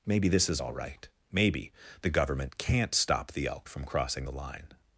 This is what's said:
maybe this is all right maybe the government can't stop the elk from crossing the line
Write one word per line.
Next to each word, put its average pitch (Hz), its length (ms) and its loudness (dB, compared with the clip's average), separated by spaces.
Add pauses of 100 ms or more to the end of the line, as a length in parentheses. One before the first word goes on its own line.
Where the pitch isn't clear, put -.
maybe 101 220 4
this 90 220 6
is 78 120 -2
all 60 140 -6
right - 340 -10 (240)
maybe 107 400 2 (300)
the 92 80 0
government 69 480 0
can't 120 380 2
stop - 380 0
the 71 140 -2
elk 69 220 -8
from 69 180 -8
crossing 65 420 -2
the 65 80 -6
line - 420 -10 (240)